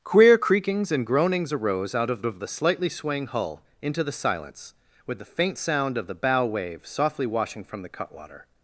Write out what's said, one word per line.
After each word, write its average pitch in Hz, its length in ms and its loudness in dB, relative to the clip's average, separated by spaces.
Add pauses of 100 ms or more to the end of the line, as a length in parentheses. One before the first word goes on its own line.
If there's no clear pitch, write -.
Queer 226 340 10
creakings 196 540 0
and 131 140 0
groanings 156 480 0
arose 101 420 -2
out 117 140 0
of 110 160 -4
of 98 140 -4
the 95 80 -6
slightly 165 420 -2
swaying 143 380 -6
hull 92 340 -4 (200)
into 147 220 -2
the 143 80 -2
silence, 85 640 -6 (320)
with 123 140 -6
the 104 60 -14
faint 180 340 -2
sound 139 400 -2
of 98 100 -4
the 95 80 -8
bow 131 300 2
wave 92 420 -4
softly 147 400 -2
washing 110 360 -4
from 98 200 -10
the 90 60 -10
cutwater. 76 580 -12 (160)